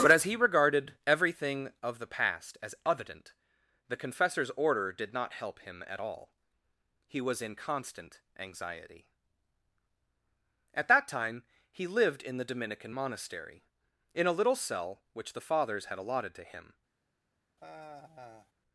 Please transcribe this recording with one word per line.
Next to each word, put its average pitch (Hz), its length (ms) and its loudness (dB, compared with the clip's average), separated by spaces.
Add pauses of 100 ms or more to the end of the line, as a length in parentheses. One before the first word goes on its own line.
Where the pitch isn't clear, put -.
But - 100 10
as 160 120 10
he 202 120 -2
regarded 147 580 4 (120)
everything 143 680 2 (100)
of 117 160 -4
the 117 80 -8
past 98 520 -2
as 107 140 -12 (140)
evident, 113 460 -2 (540)
the 123 100 -4
confessor's 143 540 0
order 120 400 2
did 104 220 -8
not 123 200 -4
help 104 260 -8
him 87 260 -14
at 98 160 -10
all. 104 320 -8 (760)
He 139 140 -6
was 123 220 -2
in 107 140 -8
constant 120 680 -8 (180)
anxiety. 85 720 -10 (1600)
At 147 140 -4
that 277 220 6
time 117 360 -4 (240)
he 180 200 -6
lived 185 340 2
in 127 140 -6
the 127 80 -2
Dominican 117 500 -6
monastery, 107 720 -8 (500)
in 170 120 2
a 175 60 4
little 170 240 4
cell 92 440 -4 (140)
which - 180 -10
the 120 80 -8
Fathers 117 460 0
had 95 120 -8
allotted 104 360 -4
to 87 100 -14
him. 82 320 -16 (2000)